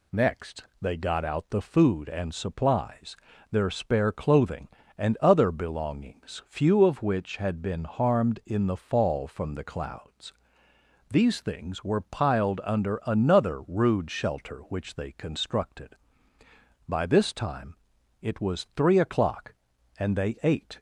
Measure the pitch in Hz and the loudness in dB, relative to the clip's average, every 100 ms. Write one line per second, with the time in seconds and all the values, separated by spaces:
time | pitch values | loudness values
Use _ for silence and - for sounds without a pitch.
0 | _ 101 123 - - - - _ 95 87 | _ 0 0 -2 -18 -20 -20 _ -4 -2
1 | 87 82 78 76 - 104 - 165 160 82 | -2 -2 -2 -4 -4 -6 0 4 4 2
2 | 76 82 85 - - - 135 113 62 - | -6 -6 -6 -6 -8 -2 0 0 -4 -14
3 | - - _ - _ 107 98 - - 113 | -20 -20 _ -20 _ -2 0 -4 -2 0
4 | 107 - - 147 117 80 - _ _ - | 0 -2 4 4 4 -2 -14 _ _ -2
5 | 107 110 156 185 104 80 85 80 76 71 | 0 2 6 6 4 0 -6 -4 -6 -8
6 | 71 - - - _ - 147 208 190 147 | -12 -18 -18 -18 _ 0 4 6 6 4
7 | 104 95 - - 98 85 95 85 80 - | -2 -2 -4 -6 -4 -4 -4 -4 -6 -2
8 | 123 120 117 110 - 107 95 92 _ 120 | 2 4 2 0 -2 0 0 -2 _ 2
9 | 101 71 69 - 80 73 - - 69 62 | 2 0 -6 -6 -6 -6 -8 -8 -8 -10
10 | - _ - _ _ _ _ _ _ _ | -18 _ -20 _ _ _ _ _ _ _
11 | _ 160 240 - - 85 90 92 95 107 | _ 2 2 0 -6 -8 -10 -10 -4 -4
12 | - - 143 117 101 95 - 107 98 107 | -4 -2 0 2 0 -2 -2 -2 0 -4
13 | - 110 127 190 95 69 67 92 120 107 | 0 2 6 4 4 -6 -6 0 2 2
14 | 80 - 98 69 - 69 - 92 - - | -2 -4 -4 -4 -12 -16 -8 -8 -8 -10
15 | 71 - 85 78 - 110 - - 67 - | -12 -10 -10 -8 -4 -2 -4 -12 -18 -20
16 | _ _ _ _ _ _ _ _ - 82 | _ _ _ _ _ _ _ _ -4 -4
17 | 87 180 - - 95 78 76 - _ _ | 4 2 2 -4 -6 -8 -14 -20 _ _
18 | _ _ 113 - 98 87 - - 151 190 | _ _ -6 -2 -2 -4 -8 0 4 4
19 | 165 - 98 - - _ _ _ _ _ | 2 2 0 0 -16 _ _ _ _ _
20 | 101 98 98 - 160 151 _ - | -2 0 -2 0 0 0 _ -18